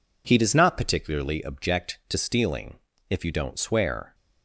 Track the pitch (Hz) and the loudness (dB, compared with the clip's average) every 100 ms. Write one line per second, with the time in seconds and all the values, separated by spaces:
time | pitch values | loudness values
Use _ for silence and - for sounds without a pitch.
0 | _ _ - 120 110 147 170 - - 85 | _ _ 2 4 6 4 4 2 -2 -2
1 | - 76 69 78 67 69 - 87 - - | -2 -4 -2 -4 -6 -6 -2 -2 -2 -16
2 | _ - - 120 107 65 50 - _ _ | _ -6 -2 0 0 -2 -8 -18 _ _
3 | _ 92 85 78 67 - - 113 87 55 | _ -4 -2 -4 -4 -6 0 2 2 -2
4 | - _ _ _ | -10 _ _ _